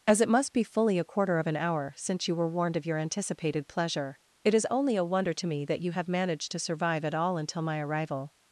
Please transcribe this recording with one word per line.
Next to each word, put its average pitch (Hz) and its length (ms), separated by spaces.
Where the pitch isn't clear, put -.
As 214 120
it 220 100
must 254 220
be 233 120
fully 214 340
a 170 60
quarter 190 360
of 160 80
an 156 100
hour 147 400
since - 300
you 175 80
were 165 140
warned 170 280
of 156 100
your 160 120
anticipated 156 720
pleasure, 151 500
it 151 100
is 220 160
only 262 260
a 185 80
wonder 180 300
to - 120
me 147 200
that 165 160
you 175 100
have 170 160
managed 180 460
to 170 80
survive 165 440
at 156 100
all 170 240
until 156 240
my 156 180
arrival. 151 540